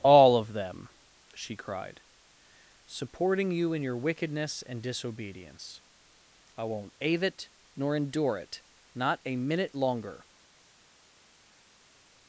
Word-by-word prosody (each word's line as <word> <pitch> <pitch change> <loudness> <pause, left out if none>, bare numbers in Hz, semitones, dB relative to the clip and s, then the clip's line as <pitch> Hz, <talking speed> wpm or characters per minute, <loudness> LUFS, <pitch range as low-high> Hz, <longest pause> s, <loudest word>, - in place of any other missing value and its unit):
"All 135 -3 +12
of 110 -2 0
them," 95 -4 -7 0.5
she - - -8
cried, - - -9 0.9
"supporting 190 +2 0
you 170 -1 +1
in 160 -2 -2
your 125 -2 -3
wickedness 150 +2 -2
and 125 -2 -9
disobedience. 110 -6 -8 0.8
I 115 - -6
won't 105 -3 -6
'ave 170 +5 +3
it 190 - -4 0.3
nor 145 +1 -1
endure 145 0 0
it - - -11 0.3
not - - +1
a 130 - -2
minute 150 +8 -1
longer. 125 -6 -2
135 Hz, 110 wpm, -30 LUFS, 115-155 Hz, 0.9 s, All